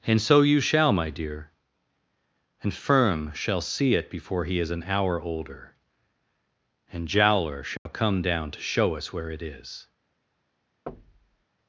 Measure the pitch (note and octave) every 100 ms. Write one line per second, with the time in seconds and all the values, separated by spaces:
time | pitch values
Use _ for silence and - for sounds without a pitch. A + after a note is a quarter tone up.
0 | - A2 - D3 D3 D3 - D#3 D#3 F#2+
1 | D#2+ D2+ D#2 D2+ D2+ _ _ _ _ _
2 | _ _ _ _ _ _ G#2 - - C3+
3 | A#2 D#2+ D2+ D2+ - F#2+ - - C#3 F#2
4 | - F2+ - F#2 E2+ F2+ E2 E2+ E2 G2
5 | F#2+ E2+ E2+ D#2+ D#2 C2+ - _ _ _
6 | _ _ _ _ _ _ _ _ _ F2
7 | E2 G2+ G#2 G#2 D#2+ C#2+ C#2 - - -
8 | A2 F#2+ F2+ E2+ D#2 - - - G2+ D2+
9 | - F2+ E2 D#2 E2 C2+ - - - _
10 | _ _ _ _ _ _ _ _ - -
11 | - _ _ _ _ _